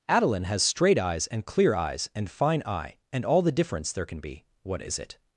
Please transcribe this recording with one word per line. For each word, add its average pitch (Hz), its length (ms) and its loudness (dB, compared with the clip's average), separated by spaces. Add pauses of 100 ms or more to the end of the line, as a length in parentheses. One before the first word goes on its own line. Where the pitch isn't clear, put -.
Adeline 151 340 2
has 98 180 -2
straight 175 360 4
eyes 87 300 0
and 110 180 -6
clear 180 280 4
eyes 80 400 -4
and 107 160 -4
fine 160 360 0
eye, 82 300 -6 (160)
and 127 140 -2
all 165 160 4
the 170 100 2
difference 123 400 -2
there 87 140 -4
can 80 140 -10
be, 73 240 -12 (180)
what 92 200 -6
is - 160 -8
it? - 200 -12 (180)